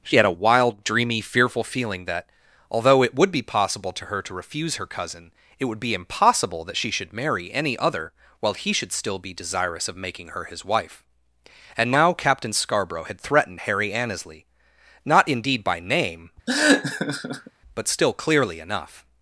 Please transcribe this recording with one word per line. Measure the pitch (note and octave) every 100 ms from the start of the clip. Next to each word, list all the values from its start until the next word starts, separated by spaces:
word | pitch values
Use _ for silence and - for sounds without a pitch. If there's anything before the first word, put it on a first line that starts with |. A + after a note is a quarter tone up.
She | -
had | B2+
a | G#2
wild, | E2+ G#2 B2 B2 G#2
dreamy, | - A2+ A#2+ A2+
fearful | - B2 B2 A#2+
feeling | A2 C3+ A#2 F#2
that, | F2+ F2 - _ _ _ _
although | A2+ A#2+ C3+
it | B2
would | C3 G3
be | G#2
possible | A2+ G#2+ G2 G#2+ F#2+
to | -
her | - G2+
to | -
refuse | F#2 - D3 D#3+
her | - F#2+
cousin, | - F2 E2+ E2+ _ _ _
it |
would | C3 A2
be | A#2+
impossible | F#2+ - - G#3+ - G#2 E2+
that | E2 -
she | A2+
should | - F#2+
marry | G#2+ D3 G#2 F2
any | C3 D3+ A#2
other | D#3+ F2+ D#2+ _ _ _
while | G#2+
he | G2+ G3+
should | G#3 F#2+
still | - - F#2+
be | F#2
desirous | F2 E2+ F#2 F2+ E2+ -
of | F2+
making | F#2 - E2+
her | F2+
his | E2 E2+
wife. | F2+ A2 - - _ _ _ _ - - - -
And | A#2
now | C3+ E3
Captain | F3 D3 C3+ A#2
Scarborough | G#2 - G#2+ F2+ E2+
had | D#2+ G2+
threatened | - D3 - F2+
Harry | - G2+ G#2
Annesley, | A2 A#2+ F2+ E2 D#2 _ _ _ _ _ _
not | C3+ E3 F3
indeed | B2 C#3 B2+
by | G2 F2
name, | F2+ D#3 G#2+ E2 E2+ - - C#4 D4+ - C#3+ - D3 C#3+ - - - _ -
but | - -
still | - D3+
clearly | - - D3+ A2+ E2
enough. | E2 G2+ C#2+ - _ _